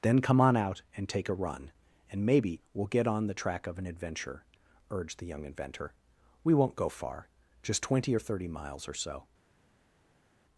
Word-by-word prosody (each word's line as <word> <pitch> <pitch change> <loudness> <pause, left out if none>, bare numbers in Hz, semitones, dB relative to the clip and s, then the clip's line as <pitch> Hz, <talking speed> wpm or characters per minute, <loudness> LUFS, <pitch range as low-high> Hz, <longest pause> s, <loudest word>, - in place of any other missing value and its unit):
"Then 120 +3 +7
come 130 0 +6
on 130 -1 +9
out 100 -3 0
and 100 0 -6
take 100 -3 -1
a - - +1
run, 75 -8 -5 0.4
and 100 +1 -2
maybe 110 - +4
we'll 100 +1 -2
get 120 +3 +3
on 110 -1 +2
the 100 - -3
track 90 -1 -3
of 90 +1 -7
an 95 - -5
adventure," 85 -2 -7 0.5
urged - - -5
the - - -9
young 75 -3 -9
inventor. 70 - -9 0.5
"We 165 - +7
won't 135 -4 +5
go - - 0
far, - - -9 0.4
just - - +1
twenty 130 -2 +2
or 115 - +4
thirty 100 -5 -4
miles 75 -4 -9
or - - -8
so." - - -6
100 Hz, 185 wpm, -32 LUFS, 85-120 Hz, 0.5 s, on